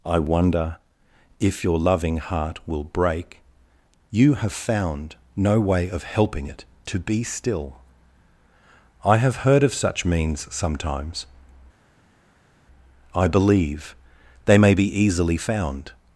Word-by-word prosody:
I 85 0 +1
wonder, 80 0 0 0.6
if 100 -1 -1
your 85 -4 +1
loving 85 -1 +1
heart 80 0 -5
will 75 -2 -5
break, 85 +1 -3 0.7
you 135 +7 +5
have 110 -7 -4
found 85 -10 -4 0.2
no 105 +2 +3
way 95 -4 +1
of 90 -1 -7
helping 105 -10 -2
it - - -14 0.2
to - - -4
be 110 +6 -3
still! 75 - -5 1.2
I 105 +2 +6
have 125 +1 +1
heard 140 +2 +4
of 140 -6 +4
such - - -2
means 80 -4 -2
sometimes. 75 0 -5 1.9
I 90 +1 +3
believe 90 -6 +2 0.5
they 100 - +8
may 100 -1 +8
be 100 - +3
easily 90 -5 +1
found. 80 - -5
90 Hz, 125 wpm, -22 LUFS, 80-105 Hz, 1.9 s, they